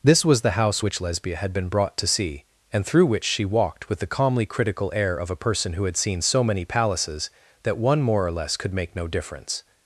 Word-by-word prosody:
This 155 +5 +8
was 145 -7 +6
the - - +3
house 110 -2 +1
which 100 -4 -2
Lesbia 85 0 -4
had 95 +3 -5
been 95 -2 -3
brought 100 0 0
to - - -1
see, 70 -1 +1 0.3
and 100 -2 -1
through 175 +4 +6
which - - -1
she 105 - +1
walked 100 -4 -1
with - - -3
the - - -4
calmly 125 -5 +1
critical 100 -4 -2
air 100 -4 0
of 85 +1 -6
a 90 - -4
person 105 -6 -1
who 100 +4 -3
had 90 -3 -3
seen 95 -4 +1
so 125 +9 +4
many 100 -5 -1
palaces 95 -8 -1 0.3
that - - 0
one 135 +6 +3
more 110 -7 +2
or 85 - -1
less 80 -2 -2
could 95 - -5
make 90 -2 -4
no 85 -2 -5
difference. - - -5
100 Hz, 235 wpm, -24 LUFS, 90-115 Hz, 0.3 s, This